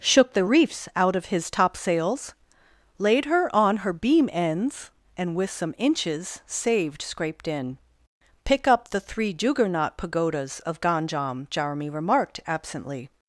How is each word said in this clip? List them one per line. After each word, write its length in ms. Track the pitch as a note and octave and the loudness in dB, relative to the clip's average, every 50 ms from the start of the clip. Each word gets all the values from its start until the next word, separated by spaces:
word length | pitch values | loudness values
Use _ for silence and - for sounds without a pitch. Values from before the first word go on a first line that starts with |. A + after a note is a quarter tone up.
| - | 0
Shook 300 | - - C4+ B3 B3+ - | 6 6 6 6 6 2
the 120 | G3+ F#3 | 0 2
reefs 440 | G3 B3+ E4 D#4 - - - - - _ | 4 6 4 4 4 0 -12 -14 -8 _
out 180 | F3+ F#3 F#3 F#3 | 2 2 2 2
of 120 | F#3 - | 0 -4
his 240 | - G3 E3+ D#3+ - | -2 -2 -2 -2 -2
topsails, 840 | - - F#3+ F3+ - - - G3 E3+ E3 D#3+ F#3 B3 C#4+ - - - _ _ _ _ _ _ _ _ _ _ _ _ | 2 2 2 2 2 -2 -2 0 0 0 0 0 -2 -4 -6 -14 -18 _ _ _ _ _ _ _ _ _ _ _ _
laid 280 | - F#3+ G#3 A3+ C#4 C#4+ | -2 2 2 4 2 2
her 280 | D4 E4 F4+ F4+ D4 - | 2 2 2 2 2 4
on 300 | G#3 G#3+ G3 G#3+ G#3 F#3+ | 4 4 4 2 0 -2
her 80 | G3+ | -4
beam 380 | E3+ E3 - A#3+ D#4 E4 C#4 - | -4 -2 2 4 4 6 4 4
ends, 600 | - E3+ F3 E3 D#3 E3+ A3 C#4 - - - - _ _ _ _ _ | 2 0 0 0 0 0 -2 -4 -4 -8 -18 -18 _ _ _ _ _
and 180 | - F3+ F3 E3 | -6 -4 -2 -2
with 140 | F3+ F#3+ F#3+ | -2 -2 -4
some 240 | - - F3 D#3+ - | -4 -6 -6 -6 -4
inches 640 | - G#3+ C#4+ D#4+ - - F3+ D3+ D#3 F#3 - - - _ | 0 0 0 2 2 -2 -4 -4 -4 -6 -10 -14 -16 _
saved 560 | - - - - A#3+ A#3 G#3+ E3+ D3+ D#3 - | -10 -10 -4 0 0 2 2 0 -2 -4 -10
scraped 460 | - - - - E3+ D#3 D#3+ - - | -12 -12 -6 -6 -6 -6 -6 -6 -6
in." 300 | E3 D3+ C#3+ B2+ B2+ C3 - _ _ _ _ _ _ _ _ _ _ _ _ _ | -6 -4 -4 -4 -6 -8 -10 _ _ _ _ _ _ _ _ _ _ _ _ _
"Pick 200 | - C4+ C4+ - | 2 2 2 6
up 260 | C#4 B3 A#3 - - | 4 4 4 2 -4
the 100 | - G3+ | -6 -6
three 320 | - - - A3 A3 G#3 F3 | -6 -6 -4 -2 -2 -2 -2
Juggernaut 640 | D3+ G3+ B3+ D4 - A3+ F#3+ F3 D#3+ D3+ - _ | 0 0 0 2 2 2 2 2 0 -2 -2 _
Pagodas 600 | - - E3+ D#3+ E3 E3 E3 D3+ D3 C3+ C3+ - - | -8 -10 -4 -2 -2 0 0 -2 -4 -6 -6 -10 -8
of 200 | - E3 D#3+ - | -8 -8 -8 -2
Ganjam," 680 | - F3 E3+ D#3+ D#3+ D#3 E3 D3 C#3 C3+ B2+ B2+ C#3 - | 0 0 0 0 -2 -4 -4 -4 -4 -4 -6 -6 -8 -6
Jeremy 400 | - E3 D3 D3 C#3+ D3 D3 D3 | -4 -4 -2 -2 -4 -6 -6 -6
remarked 500 | D3 D#3 D#3+ F#3 B3 C#4 - - _ - _ | -6 -4 0 0 0 0 0 -2 _ -14 _
absently. 600 | - D#3+ D#3 - - - C#3+ F2 C3+ C#3+ C3 A#2+ C#3 _ _ _ | -6 -6 -6 -6 -10 -12 -10 -10 -8 -10 -10 -10 -14 _ _ _